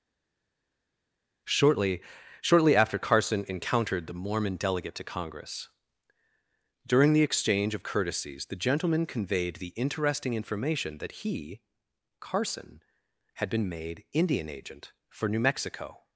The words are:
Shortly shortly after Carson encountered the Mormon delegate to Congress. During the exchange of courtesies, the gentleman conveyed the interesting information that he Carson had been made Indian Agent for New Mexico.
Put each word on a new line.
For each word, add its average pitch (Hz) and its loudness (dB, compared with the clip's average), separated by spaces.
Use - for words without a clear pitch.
Shortly 101 4
shortly 160 6
after 107 4
Carson 107 2
encountered 95 0
the 87 -10
Mormon 101 -2
delegate 90 -2
to - -8
Congress. - -8
During 143 6
the 156 6
exchange 107 2
of - -6
courtesies, 82 -4
the 92 -8
gentleman 160 0
conveyed 90 -2
the 90 -8
interesting 139 -2
information 107 -4
that 87 -8
he 98 -8
Carson - -6
had 101 -4
been 110 0
made 82 -6
Indian 143 0
Agent 69 -12
for - -4
New 110 0
Mexico. - -4